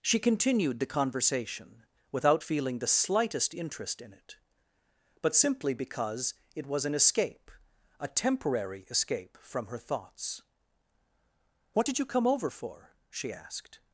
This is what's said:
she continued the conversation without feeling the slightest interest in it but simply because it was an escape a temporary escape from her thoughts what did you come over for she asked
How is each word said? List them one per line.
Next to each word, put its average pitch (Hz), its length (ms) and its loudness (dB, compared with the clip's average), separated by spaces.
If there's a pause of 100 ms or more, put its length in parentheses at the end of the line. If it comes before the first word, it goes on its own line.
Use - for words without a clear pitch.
she - 140 2
continued 214 600 4
the 131 80 0
conversation 123 960 -2 (280)
without 147 320 4
feeling 131 380 -2
the 120 80 -2
slightest - 680 0
interest 160 460 -8
in 110 140 -16
it - 240 -20 (840)
but 156 140 2
simply 262 380 4
because 120 600 -4 (220)
it 143 100 -8
was 139 200 -2
an 147 80 0
escape - 580 2 (500)
a 139 60 -6
temporary 117 840 -2
escape 101 520 -4
from 117 240 -6
her 117 120 -10
thoughts - 640 -8 (1300)
what 233 140 2
did 262 120 -2
you 277 80 -2
come 247 220 0
over 240 240 0
for - 420 -14 (160)
she - 240 -8
asked - 460 -16 (140)